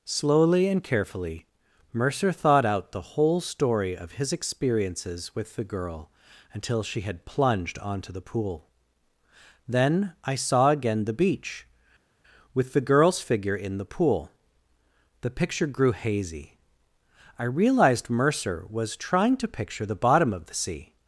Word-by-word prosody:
Slowly 165 +5 +4
and 195 -2 0
carefully 90 -8 -4 0.5
Mercer 140 +11 +1
thought 150 -6 +5
out 100 -4 -1
the - - -7
whole 155 +4 +1
story 115 - -1
of 85 -1 -14
his 140 - -3
experiences 95 - -3
with 110 -1 -7
the 120 - -4
girl 90 -6 -9 0.4
until 110 +2 -3
she - - -5
had 95 -4 -9
plunged 115 - 0
onto 100 -2 -7
the 95 0 -10
pool. 95 -5 -6 1.0
Then 155 - +2
I 135 - -2
saw 130 +1 +4
again 115 -8 +1
the 115 - -2
beach, 180 - -1 0.9
with 130 0 -1
the 145 - +3
girl's 155 +9 +5
figure 100 -4 -1
in 100 -1 -7
the 100 - -7
pool. - - 0 0.9
The 125 - -4
picture 175 +4 -1
grew 130 -2 +2
hazy; 90 -7 -6 0.8
I 120 - -4
realized 135 - +4
Mercer 145 +6 0
was 110 0 -4
trying 215 +9 +2
to 225 -4 -4
picture - - -7
the - - -4
bottom - - +4
of - - -12
the - - -18
sea. - - -5
120 Hz, 145 wpm, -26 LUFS, 100-150 Hz, 1.0 s, thought